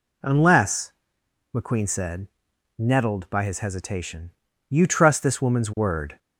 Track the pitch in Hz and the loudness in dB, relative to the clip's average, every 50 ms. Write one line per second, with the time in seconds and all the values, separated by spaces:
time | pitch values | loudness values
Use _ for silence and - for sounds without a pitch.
0 | _ _ _ _ - 139 139 143 160 175 180 139 101 - - - - - _ _ | _ _ _ _ -4 0 2 4 6 6 6 6 4 2 -2 -6 -8 -12 _ _
1 | _ _ _ _ _ _ _ _ _ _ - 120 - - 127 110 104 98 - - | _ _ _ _ _ _ _ _ _ _ -6 -6 -4 -2 -2 -2 -2 -2 -4 -4
2 | 92 85 85 90 98 - _ _ _ _ _ _ _ _ _ - 113 120 131 131 | -4 -6 -6 -8 -10 -14 _ _ _ _ _ _ _ _ _ -4 0 2 2 2
3 | 117 113 104 98 92 _ - 101 101 101 90 - - 101 92 92 - - 107 92 | 2 0 -4 -4 -6 _ -4 -2 -2 -2 -4 -4 -6 -6 -6 -6 -8 -6 -6 -6
4 | 85 - - 80 85 85 _ _ _ _ _ _ _ _ 131 151 185 - - - | -6 -8 -12 -12 -14 -14 _ _ _ _ _ _ _ _ 2 2 2 2 4 4
5 | 170 156 139 - - 139 - - 135 127 123 120 113 107 107 107 107 98 82 80 | 4 4 4 2 -2 -2 -2 0 0 0 0 0 -2 -2 -2 -2 0 0 0 -2
6 | 73 71 - _ _ _ _ | -4 -8 -12 _ _ _ _